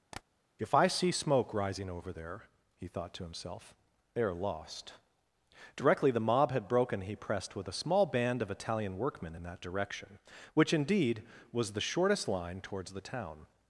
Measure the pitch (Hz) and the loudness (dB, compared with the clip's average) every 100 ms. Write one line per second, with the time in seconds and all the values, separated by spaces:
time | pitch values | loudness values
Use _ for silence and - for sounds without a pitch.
0 | _ - _ _ _ _ 110 139 180 - | _ -18 _ _ _ _ 4 6 6 4
1 | 180 - 156 135 107 107 98 95 95 87 | 2 2 4 4 4 0 -2 -2 -6 -6
2 | 92 82 82 101 - _ _ _ 90 95 | -8 -10 -10 -12 -14 _ _ _ -8 -6
3 | 85 - 85 87 87 92 - - _ _ | -8 -10 -10 -10 -10 -12 -14 -20 _ _
4 | _ - 107 85 98 80 80 - - - | _ -2 0 0 -2 -4 -8 -14 -14 -20
5 | _ _ _ _ _ - - - 135 185 | _ _ _ _ _ -20 -18 2 2 4
6 | 143 117 110 123 143 131 95 123 127 104 | 4 4 2 4 4 0 2 2 2 -2
7 | 95 104 - 101 - 104 95 - 151 190 | -6 -8 -4 -4 -4 -8 -8 -6 0 2
8 | 185 123 120 123 104 98 - 110 104 92 | 2 2 0 0 -4 -4 -2 -2 -2 -2
9 | 135 - 85 82 87 90 90 95 101 - | -4 -4 -10 -8 -10 -10 -6 -4 -4 -6
10 | - - - - - - 156 165 139 208 | -12 -20 -20 -20 0 4 6 4 4 4
11 | 127 113 - - - 120 107 104 - 170 | 4 0 -6 -20 -6 -2 -2 -2 -2 2
12 | 190 202 - 95 87 95 - 98 90 95 | 2 2 0 -2 -2 -8 -6 -8 -6 -10
13 | - 127 90 78 76 _ | -8 -8 -8 -12 -18 _